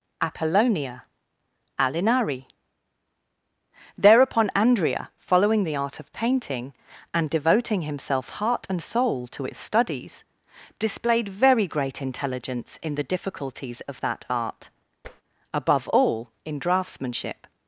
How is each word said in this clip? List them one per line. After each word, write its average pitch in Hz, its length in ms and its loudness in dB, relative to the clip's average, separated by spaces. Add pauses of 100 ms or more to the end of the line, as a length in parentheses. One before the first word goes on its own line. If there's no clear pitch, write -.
(180)
Apollonia) 160 840 0 (720)
Alinari 160 720 0 (1500)
Thereupon 220 600 6
Andrea, 208 640 2
following 208 440 2
the 160 120 -2
art 139 240 -4
of - 120 -14
painting 147 640 -2 (400)
and 160 160 0
devoting 175 540 2
himself 143 460 -2
heart 226 380 -4
and 180 140 -2
soul 156 480 -2
to - 160 -8
its - 160 -6
studies, - 640 -2 (540)
displayed 233 500 0
very 214 400 4
great 139 340 -2
intelligence 127 800 -4
in 151 140 -4
the 143 80 -2
difficulties 139 800 -6
of - 180 -10
that 123 300 -4
art, 117 400 -4 (800)
above 139 380 0
all 143 420 2 (140)
in 151 140 -6
draughtsmanship. 151 880 -4 (200)